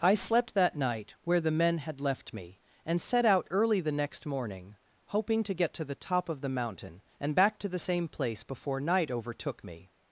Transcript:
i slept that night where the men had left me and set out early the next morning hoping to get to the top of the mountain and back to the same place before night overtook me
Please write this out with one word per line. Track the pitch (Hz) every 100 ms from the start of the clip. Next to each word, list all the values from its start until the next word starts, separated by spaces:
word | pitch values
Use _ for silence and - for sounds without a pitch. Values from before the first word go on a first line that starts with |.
i | 175
slept | 214 - 233 240
that | 202 180
night | 147 131 113 104 -
where | 170 175
the | 160
men | 156 170 170
had | 151 135
left | 143 131 -
me | 107 87 98 _ _ -
and | 170
set | - 240 233
out | 190 -
early | 185 226 202
the | 151
next | 147 147 -
morning | 151 139 117 95 92 107 _ _ _
hoping | 208 214 220
to | 208
get | 170 170
to | -
the | 139
top | 139 - 180 175
of | 143
the | 135
mountain | 131 120 98 95 85 _ _
and | 143 151
back | 202 -
to | 202
the | 175
same | - 175 170
place | - 127 110
before | - 131 - 135
night | 147 185 147
overtook | 120 113 113 147 -
me | 98 85 92 _ _